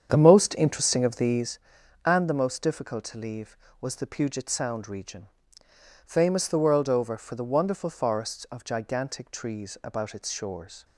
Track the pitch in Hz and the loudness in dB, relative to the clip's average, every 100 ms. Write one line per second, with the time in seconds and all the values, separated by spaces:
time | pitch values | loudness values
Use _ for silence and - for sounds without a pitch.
0 | _ 156 156 202 - - 156 - - 127 | _ 8 10 10 6 0 0 2 0 2
1 | 123 117 120 120 117 - _ _ _ _ | 0 0 0 0 -4 -10 _ _ _ _
2 | 165 180 170 143 127 - 165 - 139 117 | 0 2 2 0 -2 0 -4 -4 -8 -8
3 | - 117 110 110 107 - - _ 127 - | -10 -10 -10 -10 -12 -20 -20 _ -10 -8
4 | 135 - 143 131 - - 127 113 101 98 | -10 -4 -4 -4 -6 -6 -4 -6 -8 -10
5 | 92 92 101 _ _ - _ _ - - | -10 -16 -20 _ _ -20 _ _ -20 -20
6 | _ 165 175 185 - 160 156 147 135 123 | _ 0 2 0 0 2 4 4 4 0
7 | 117 110 - 120 123 143 190 196 170 - | 0 -8 -8 -10 0 0 0 -4 -8 -2
8 | 123 107 110 - - 120 - 113 110 127 | -2 0 -4 -12 -14 -14 -6 -6 -4 -6
9 | 135 - 123 - 117 107 98 - 117 110 | -4 -10 -14 -10 -8 -8 -10 -12 -8 -6
10 | 107 104 - - 104 90 87 - _ | -6 -8 -10 -8 -8 -8 -12 -20 _